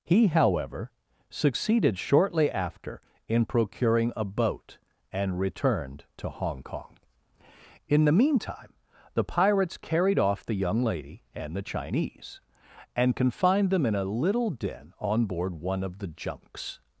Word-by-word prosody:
He, 210 +6 +5
however, 155 - +1 0.4
succeeded 145 - +2
shortly 155 - +3
after 90 -4 -6 0.3
in 115 +1 +2
procuring 115 0 +1
a 110 - -1
boat, 100 0 -3 0.3
and 95 -2 -2
returned 70 -7 -1
to - - -6
Hong 65 - -5
Kong. - - -11 0.9
In 150 +1 +5
the 150 - +5
meantime 255 - +2 0.4
the - - +1
pirates 190 0 +2
carried 180 +5 +1
off 100 +1 +1
the 115 - -2
young 100 +4 0
lady 85 - -4
and 75 +3 -7
the 100 - -2
Chinese, - - -5 0.5
and 125 0 +2
confined 185 - +3
them 185 -6 +2
in 110 -3 +1
a 100 - 0
little 180 - 0
den 90 - -7
on 110 +3 +1
board 90 -2 -3
one 95 +4 -3
of 95 0 -7
the 100 - -5
junks. 80 - -9
115 Hz, 140 wpm, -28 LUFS, -, 0.9 s, He